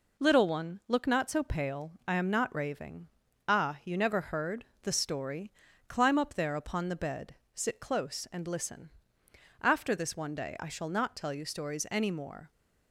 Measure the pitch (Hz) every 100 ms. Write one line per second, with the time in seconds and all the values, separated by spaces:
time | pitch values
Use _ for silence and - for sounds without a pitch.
0 | _ _ 294 294 185 160 165 180 - 240
1 | - 254 254 311 - 165 139 139 156 170
2 | - 180 180 214 247 151 147 143 73 170
3 | 170 _ _ _ - 208 147 143 - 175
4 | 220 208 - 156 156 226 - _ - -
5 | - 147 135 143 208 _ - _ _ -
6 | 254 285 285 - 156 147 - 175 175 175
7 | 156 135 - - _ - - - - 247
8 | 143 - - 180 170 170 - - 160 -
9 | _ _ _ - - _ - 311 - 180
10 | 165 - 151 151 78 - 160 - 160 196
11 | 247 - 151 143 151 - 147 151 - 214
12 | 214 165 139 - - _ _ _ _